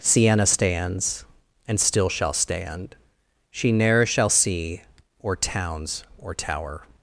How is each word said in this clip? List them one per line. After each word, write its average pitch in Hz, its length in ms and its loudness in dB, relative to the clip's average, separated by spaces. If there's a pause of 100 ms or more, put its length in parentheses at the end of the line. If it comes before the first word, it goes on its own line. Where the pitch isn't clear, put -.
Siena 110 440 6
stands, 90 760 -2 (420)
and 107 120 -2
still 92 300 2
shall 80 240 -2
stand; 87 640 -6 (560)
She - 200 0
ne'er 113 340 4
shall 110 240 0
see 87 520 0 (380)
or 95 160 -4
towns 82 680 -6 (140)
or - 160 -12
tower. 76 520 -8 (200)